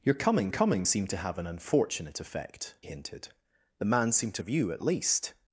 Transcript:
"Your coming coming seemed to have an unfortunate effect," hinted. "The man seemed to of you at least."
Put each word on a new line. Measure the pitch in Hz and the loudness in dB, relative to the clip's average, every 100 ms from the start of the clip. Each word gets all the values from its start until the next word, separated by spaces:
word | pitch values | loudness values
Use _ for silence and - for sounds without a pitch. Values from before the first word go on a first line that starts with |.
"Your | - | 2
coming | 139 - 220 95 | 4 4 4 0
coming | - 214 107 | 2 2 4
seemed | 92 107 95 | 2 0 0
to | 85 | -2
have | 92 87 | -4 -4
an | |
unfortunate | 85 85 - 147 110 - 78 - | -6 -8 2 4 4 -2 -8 -10
effect," | - 80 - - - - | -6 -6 -8 -12 -14 -12
hinted. | - 76 71 - - _ _ _ _ _ | -14 -12 -12 -14 -16 _ _ _ _ _
"The | 104 | 2
man | 120 117 | 4 4
seemed | - 113 | 2 0
to | - | -6
of | 92 | -2
you | 156 101 | 0 0
at | - | 0
least." | 135 185 - - - - _ | -2 0 0 -2 -4 -16 _